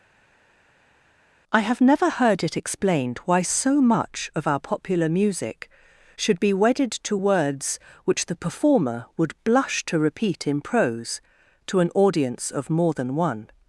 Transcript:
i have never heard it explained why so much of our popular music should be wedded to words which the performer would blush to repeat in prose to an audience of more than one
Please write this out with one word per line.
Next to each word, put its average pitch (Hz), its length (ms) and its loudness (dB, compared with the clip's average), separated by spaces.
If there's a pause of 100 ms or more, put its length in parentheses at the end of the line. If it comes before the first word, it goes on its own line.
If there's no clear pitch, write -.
(1500)
i 220 80 4
have 220 200 0
never 285 300 6
heard 226 320 2
it - 140 -4
explained 135 640 -2
why 180 220 2
so 269 380 0
much 233 540 0
of 160 140 -4
our 143 120 0
popular 175 480 -2
music 175 640 -2 (460)
should - 240 -2
be 202 140 2
wedded 233 360 2 (140)
to 214 120 -2
words 180 640 0 (260)
which - 220 0
the 175 80 -6
performer 165 720 0 (120)
would 160 180 -2 (100)
blush 254 420 0
to 165 120 -2
repeat 156 480 -2
in 143 140 -2
prose 120 600 -2 (460)
to 190 140 0
an 170 140 2
audience 180 560 0
of 147 200 -6
more 165 220 2
than 131 220 -6
one 131 360 -4 (180)